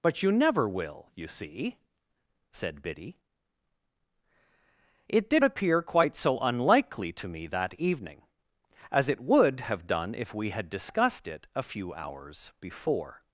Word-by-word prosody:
"But 170 +2 +1
you 195 - +5
never 295 +9 +4
will, - - -7
you - - -11
see," 245 +1 -7 0.7
said - - -7
Biddy. - - -10 1.9
It 220 -1 +2
did 305 -1 +6
appear 180 -11 +4
quite 170 -2 +3
so 130 - +1
unlikely 120 - +3
to - - -9
me 85 -1 -10
that 95 +4 -3
evening, 160 - -3 0.7
as 140 0 +3
it 145 - +1
would 130 +1 +5
have 100 -8 -5
done 85 +6 -2
if 120 -3 -8
we 105 0 -3
had 100 -4 -6
discussed 225 - 0
it - - -11
a 135 - -2
few 100 -7 -9
hours 70 +1 -12
before. - - -5
125 Hz, 145 wpm, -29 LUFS, -, 1.9 s, did